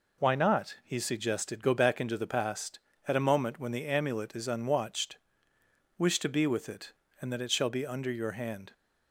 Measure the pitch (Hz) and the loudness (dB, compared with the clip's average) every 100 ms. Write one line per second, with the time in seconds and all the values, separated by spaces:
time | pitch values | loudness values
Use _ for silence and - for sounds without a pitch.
0 | _ _ 135 135 180 170 95 - _ 127 | _ _ 2 4 4 4 0 -18 _ -6
1 | - 113 113 107 - 110 135 123 123 - | -2 -2 0 -2 -4 -2 0 6 4 4
2 | 120 113 110 127 107 104 - - _ _ | -2 -2 0 0 0 -4 -10 -14 _ _
3 | - 135 135 143 117 117 123 120 147 143 | 0 2 4 4 2 -4 -6 -4 0 0
4 | 147 113 107 117 120 117 117 143 107 - | 2 -2 -4 -6 -4 -4 0 0 0 -6
5 | - - _ _ _ _ _ _ _ - | -6 -8 _ _ _ _ _ _ _ 0
6 | 175 - 147 147 151 113 - 104 - _ | 0 2 0 0 2 0 -4 -12 -16 _
7 | _ _ 127 120 123 - 127 127 139 127 | _ _ -8 -6 -2 0 0 -2 -4 -4
8 | 127 117 113 104 117 101 95 _ _ _ | -4 -2 -4 -4 -6 -8 -14 _ _ _
9 | _ | _